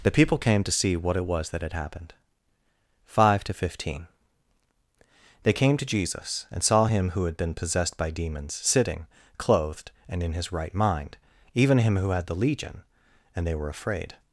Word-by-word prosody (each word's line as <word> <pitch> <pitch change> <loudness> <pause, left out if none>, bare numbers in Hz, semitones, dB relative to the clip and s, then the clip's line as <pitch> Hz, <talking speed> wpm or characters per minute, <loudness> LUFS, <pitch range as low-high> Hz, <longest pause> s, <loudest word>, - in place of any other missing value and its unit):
The - - +4
people 155 +1 +5
came 105 -4 +3
to 90 - -5
see 95 0 +3
what 90 +2 -1
it 90 -1 -2
was 85 -3 -3
that 85 - -5
had 80 - -7
happened. 80 +1 -9 0.9
Five 105 -2 +5
to - - -5
fifteen 80 +5 -6 1.4
They 110 - +5
came 135 +4 +4
to 140 -3 -4
Jesus, 95 -6 -3
and 90 - -5
saw 110 0 +7
him 100 -5 +1
who 90 0 -2
had 85 -1 -4
been 85 -1 -3
possessed 85 +1 -1
by 80 -2 -3
demons 80 -3 -7
sitting, 80 -1 +2 0.3
clothed, 75 0 0 0.2
and 90 -2 -5
in 85 -1 -3
his 90 +2 -5
right 85 +1 -5
mind, 95 -8 -1 0.4
even 135 +1 +6
him 110 -4 +3
who 95 0 -1
had 90 -2 -2
the 85 - -5
legion; 130 - -2 0.5
and 85 - -3
they 85 -1 -2
were 75 -1 -6
afraid. - - -6
90 Hz, 185 wpm, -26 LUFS, 80-105 Hz, 1.4 s, saw